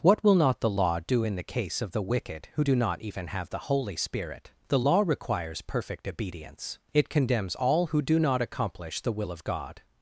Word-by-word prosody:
What 195 +6 +7
will 205 -1 +8
not 145 -9 +4
the 115 - +3
Law 90 -4 +2
do 115 +8 +1
in 110 -3 -1
the 90 - -5
case - - -3
of 95 - -4
the 105 - -1
wicked 100 -6 -3
who 150 - +2
do 140 -3 +4
not 120 -2 0
even 100 -4 -6
have 90 -4 -5
the - - -6
Holy 135 - 0
Spirit? - - -4 0.2
The 140 - +4
Law 145 +11 +5
requires 90 - -2
perfect - - -5
obedience. 85 -4 -7 0.2
It 150 0 +5
condemns 125 - +1
all 155 +7 +3
who 155 -2 +1
do 160 +3 +3
not 135 -5 +3
accomplish 95 -9 -3
the 120 - -1
will 105 -4 -3
of 85 -2 -11
God. - - -5
120 Hz, 215 wpm, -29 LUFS, 95-145 Hz, 0.2 s, will